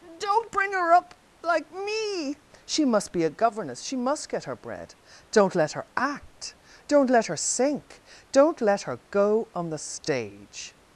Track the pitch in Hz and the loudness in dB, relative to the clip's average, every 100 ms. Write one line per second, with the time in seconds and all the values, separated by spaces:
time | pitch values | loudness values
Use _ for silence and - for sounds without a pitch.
0 | - 339 415 427 453 403 392 381 339 349 | -20 -10 0 0 0 -2 0 0 6 4
1 | 349 - _ _ 330 330 - 359 403 440 | 4 -20 _ _ -2 -2 -2 -10 -6 -4
2 | 427 381 277 294 _ - - - 285 214 | -4 -4 -6 -8 _ -20 -4 0 2 2
3 | - 180 160 - 226 214 160 120 - 262 | 0 -2 -2 2 0 0 -10 -10 -8 -4
4 | 247 294 - 196 - 120 117 92 82 - | -2 -4 -4 -8 -6 -10 -10 -10 -12 -18
5 | _ - - 220 190 180 151 143 - - | _ -20 2 4 4 2 0 -2 -6 -4
6 | 262 277 - - - - - - - 285 | -4 -6 -14 -18 -18 -18 -20 -20 2 2
7 | 254 240 208 160 - - 269 285 - - | 6 4 2 -4 -4 0 0 -2 -10 -20
8 | - - _ 269 302 320 214 196 - 123 | -20 -20 _ 4 4 4 0 0 -4 -10
9 | _ 202 202 214 208 180 170 151 - - | _ 0 2 2 -2 -8 -6 -8 -10 -8
10 | - 135 104 101 101 - - _ _ | -4 -4 -4 -12 -20 -18 -18 _ _